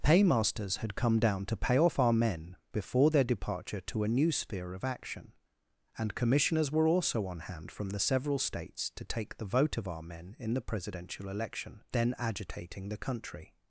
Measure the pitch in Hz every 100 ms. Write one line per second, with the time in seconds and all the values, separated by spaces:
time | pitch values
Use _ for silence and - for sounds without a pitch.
0 | 127 175 196 123 110 - 101 - 107 -
1 | 120 113 110 98 95 107 - 127 165 -
2 | 120 113 113 82 82 92 _ 107 - 127
3 | 151 151 123 113 - 90 - 101 - 110
4 | 104 120 165 - - 98 90 92 131 127
5 | - - - - _ _ _ _ _ -
6 | 110 - 117 139 - 156 139 156 160 180
7 | - 117 95 87 - 85 80 - 98 98
8 | - 131 143 139 - 90 82 - - -
9 | - - 110 - 101 123 151 - 98 82
10 | 82 82 90 - 113 127 - 104 101 90
11 | 87 - 98 101 110 - - 123 - 120
12 | 117 127 117 104 101 - 90 - 98 104
13 | - 120 - 80 78 _ _